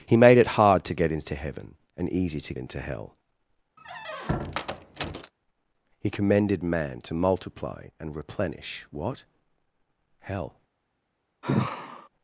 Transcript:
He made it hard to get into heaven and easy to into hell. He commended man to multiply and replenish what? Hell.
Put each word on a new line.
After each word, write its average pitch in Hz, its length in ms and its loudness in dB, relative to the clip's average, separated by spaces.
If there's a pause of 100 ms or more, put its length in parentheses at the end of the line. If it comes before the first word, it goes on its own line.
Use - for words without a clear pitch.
He 120 120 6
made 120 200 10
it - 180 4
hard 101 300 6
to - 80 -4
get 80 180 0
into 78 240 -6
heaven 71 400 -10 (220)
and 87 120 -4
easy 85 320 -2
to - 160 -8
into 64 240 -10
hell. 62 340 -10 (2750)
He 104 100 -2
commended 101 520 2
man 78 400 -4
to - 120 -8
multiply 82 760 -2 (120)
and 76 160 -10
replenish - 760 -8
what? 90 340 -8 (960)
Hell. 90 380 -10 (1700)